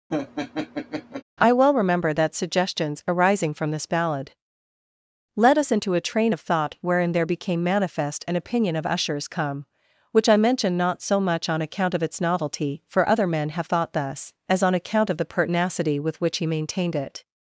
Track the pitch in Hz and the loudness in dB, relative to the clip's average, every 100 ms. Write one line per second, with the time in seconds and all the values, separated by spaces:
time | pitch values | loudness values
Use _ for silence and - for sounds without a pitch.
0 | _ 156 127 - 143 156 - - - 302 | _ -6 -6 -8 -8 -8 -8 -10 -8 -12
1 | - 277 _ - 226 247 277 277 185 175 | -10 -14 _ 2 4 6 4 4 2 2
2 | 170 156 156 - 175 185 185 - 156 147 | 0 2 0 -2 -2 0 -2 -2 -4 -4
3 | - 175 185 202 160 151 151 151 - 170 | -2 2 2 2 -2 -2 -4 -4 -2 -2
4 | 170 143 135 _ _ _ _ _ _ _ | -2 -4 -8 _ _ _ _ _ _ _
5 | _ _ _ - 233 294 285 214 202 175 | _ _ _ 4 6 6 2 0 0 -2
6 | - 220 226 170 - 170 151 - 180 175 | 0 0 0 0 0 0 0 -4 0 2
7 | 175 170 165 175 - 170 175 202 185 - | 2 0 0 -2 -2 -2 0 0 0 -2
8 | 147 - - 175 - 240 208 160 160 165 | -4 -4 -4 -4 -2 -2 0 0 -2 -4
9 | - 147 - - 143 139 143 _ _ _ | -2 -4 -6 -4 -4 -6 -10 _ _ _
10 | _ 220 226 214 220 254 190 180 180 - | _ 2 4 4 4 2 0 0 0 -2
11 | - 202 190 165 - 160 156 - 185 175 | 0 0 2 0 0 -2 -2 -2 -2 0
12 | 160 - 170 175 147 - 143 147 _ 196 | -4 -2 -2 0 -2 -4 -6 -6 _ 0
13 | - 220 185 160 151 160 160 170 165 160 | 2 2 2 0 -2 -4 -2 -2 0 -2
14 | 139 139 - _ - 185 185 180 - 214 | -4 -6 -12 _ -2 2 2 0 0 0
15 | 214 160 160 - 170 170 180 - 160 143 | 0 -2 -2 -2 0 0 -2 -2 0 0
16 | 156 - 165 - 160 160 156 - 175 160 | -2 -2 -2 -2 -2 -2 -4 -4 -2 -2
17 | 135 - _ _ | -6 -12 _ _